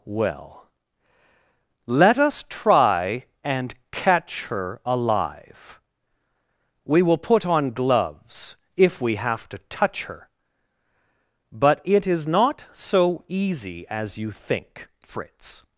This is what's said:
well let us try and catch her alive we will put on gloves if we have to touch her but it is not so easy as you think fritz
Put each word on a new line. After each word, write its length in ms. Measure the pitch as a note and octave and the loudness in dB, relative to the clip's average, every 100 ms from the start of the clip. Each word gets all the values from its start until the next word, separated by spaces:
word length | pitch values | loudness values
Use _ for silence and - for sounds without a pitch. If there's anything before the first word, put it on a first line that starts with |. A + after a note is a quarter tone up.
well 640 | - G#2 G2+ C#2+ C#2+ - _ _ _ _ _ _ _ _ _ _ _ _ | -8 -4 -2 -4 -16 -20 _ _ _ _ _ _ _ _ _ _ _ _
let 320 | - B2+ F#3 A#3+ | -4 4 4 4
us 260 | D4 - - | 0 -2 -14
try 760 | - G#3+ E3 A#2 F2+ F#2 B2 _ _ | -4 4 6 6 2 -2 -6 _ _
and 300 | D3 C3 B2+ - _ | -4 -4 -6 -12 _
catch 540 | - F#3+ F3 - - | -2 2 2 0 -12
her 360 | - G#2+ F#2 A2+ | -6 -6 -6 -6
alive 960 | B2 B2 A#2+ G#2 D#2 D2 - - - - _ _ _ _ _ _ _ _ _ _ | -4 -2 0 0 -2 -8 -20 -20 -20 -20 _ _ _ _ _ _ _ _ _ _
we 160 | - D#3 | 0 2
will 160 | F3 E3 | 2 0
put 280 | - A3 | 2 0
on 260 | F3 D#3+ C#3 | 2 0 0
gloves 840 | A#2 B2+ B2 E2+ D2+ _ - - - _ - | -2 2 2 0 -8 _ -16 -16 -20 _ 2
if 240 | F3+ - | 2 4
we 140 | A#2+ | -4
have 320 | G#2 A#2+ A2+ - | -2 -4 -6 -8
to 80 | G2+ | -16
touch 480 | _ - G3 - | _ -2 -2 -2
her 240 | - E2+ - _ _ _ _ _ _ _ _ _ _ _ _ | -12 -16 -20 _ _ _ _ _ _ _ _ _ _ _ _
but 300 | A2 C#3+ D3+ | 2 2 2
it 240 | - G3+ F#3+ | 2 0 2
is 180 | E3+ | -4
not 400 | D3+ F3 B3+ - - | 0 0 0 -2 -16
so 540 | - - G3 F3+ F3 - | -20 0 2 2 0 -8
easy 600 | F#3+ G3 D#3+ G2 E2+ F2 | -4 -4 -4 -8 -12 -8
as 280 | G#2+ G#2+ A2 | -6 -6 -6
you 140 | G#2+ | -10
think 580 | - - A2 - - - _ | -10 -6 -6 -6 -20 -20 _
fritz 640 | _ - D2+ _ - - _ | _ -12 -12 _ -20 -20 _